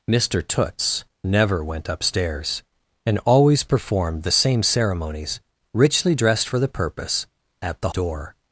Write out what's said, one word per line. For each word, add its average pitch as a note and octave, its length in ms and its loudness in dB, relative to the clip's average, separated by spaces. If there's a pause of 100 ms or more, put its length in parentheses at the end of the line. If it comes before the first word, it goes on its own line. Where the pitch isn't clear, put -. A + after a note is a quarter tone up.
Mister A2+ 340 0
Toots - 640 -4 (180)
never G2 400 2
went D#2+ 240 -6
upstairs; D#2 760 -4 (420)
and G#2 140 2
always C#3+ 440 4
performed E2+ 600 -2
the E2+ 80 -2
same B2+ 320 2
ceremonies, E2 760 -2 (340)
richly D3 420 4
dressed A2+ 340 2
for B2+ 120 -2
the C3 100 0
purpose, - 580 -6 (340)
at F2 200 -6
the G2 80 -2
door. E2 480 -4 (160)